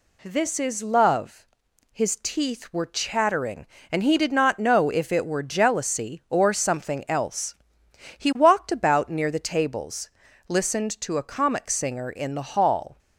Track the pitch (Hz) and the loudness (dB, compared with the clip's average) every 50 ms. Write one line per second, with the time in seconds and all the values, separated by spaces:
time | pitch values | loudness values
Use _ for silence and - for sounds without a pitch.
0 | _ _ _ _ - 190 180 285 320 311 - - 277 262 226 208 220 214 226 233 | _ _ _ _ -16 -4 -2 -2 0 0 -2 -2 -4 -4 -4 -6 -4 2 4 6
1 | 226 190 143 120 98 95 - - _ _ _ _ _ _ _ _ _ _ _ - | 6 6 4 2 -2 -8 -18 -20 _ _ _ _ _ _ _ _ _ _ _ -2
2 | 226 202 - _ - - - 311 294 269 233 - - - - 170 165 165 - - | 0 0 0 _ -6 -6 -2 -2 -2 -2 -4 -8 -12 -8 -4 -4 -4 -4 -4 -6
3 | - - - 226 220 214 196 151 131 113 101 78 71 _ _ - - _ - 185 | -6 -2 -2 0 0 0 0 -2 -2 -4 -6 -8 -14 _ _ -20 -8 _ -2 0
4 | 202 269 320 311 311 269 269 269 269 262 - - 214 240 247 214 156 147 - 160 | 4 4 4 4 2 2 2 4 4 2 2 2 2 4 4 4 4 2 0 -2
5 | 156 - 175 175 - 160 156 143 143 135 135 180 214 254 240 170 135 - - - | -2 0 -2 -2 0 -2 -4 -6 -6 -4 2 2 4 4 4 0 -2 -4 -4 -4
6 | 113 110 135 - _ _ - 175 190 202 208 - - 202 170 151 - - 143 139 | -6 -8 -10 -14 _ _ 2 2 4 2 2 0 -2 -2 -2 -2 -4 -6 -6 -6
7 | - - 156 147 117 87 - - - - - _ _ _ _ _ _ _ _ _ | -4 -2 -2 -2 -2 -2 -6 -8 -10 -10 -12 _ _ _ _ _ _ _ _ _
8 | - - - _ - 285 277 247 302 330 381 403 - - 339 233 - 151 147 147 | -20 -20 -20 _ -2 -2 2 6 6 6 6 6 0 -6 -4 0 2 2 4 2
9 | - - 165 156 151 151 151 160 - - 175 160 156 147 131 107 73 78 - - | 2 0 -4 -2 -2 -2 -2 -4 -6 -2 0 0 0 0 -4 -8 -10 -8 -10 -12
10 | - - _ _ _ - _ _ _ - 175 185 190 - - 220 214 220 - _ | -12 -14 _ _ _ -20 _ _ _ -2 -2 0 0 0 -2 -2 -2 -4 -6 _
11 | - - 165 147 - - - - 277 285 247 - - - - - - 135 123 123 | -6 -4 -4 -4 -4 -6 -4 -2 0 0 0 -2 -4 -6 -6 -4 -4 -4 -4 -6
12 | 127 127 - - 143 139 139 143 139 - - 202 190 156 113 82 - - - _ | -8 -10 -8 -6 -6 -6 -6 -6 -8 -4 0 2 2 2 2 0 -4 -10 -20 _
13 | _ _ _ | _ _ _